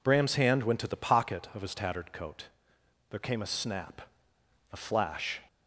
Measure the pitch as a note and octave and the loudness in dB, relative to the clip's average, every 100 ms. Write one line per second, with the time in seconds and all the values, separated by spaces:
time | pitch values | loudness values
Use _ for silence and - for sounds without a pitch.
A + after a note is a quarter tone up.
0 | C3+ C#3 C#3+ - B2+ C3+ A2+ A2+ A2 - | 6 4 4 4 4 4 2 0 -2 -6
1 | - A#2+ - F2+ - G#2 G2 - F#2+ F2+ | 4 4 4 -6 -8 -10 -8 -4 -4 -4
2 | E2+ - D#2+ - - _ _ _ _ _ | -8 -10 -10 -10 -20 _ _ _ _ _
3 | _ G#2 - A#2 G2+ - A#2+ F#2+ E2+ - | _ -10 -4 -4 -4 -6 -4 -6 -8 -16
4 | - _ _ _ _ _ _ - - A2 | -20 _ _ _ _ _ _ -16 0 0
5 | F2 D#2 - - - _ | 2 -2 -6 -8 -12 _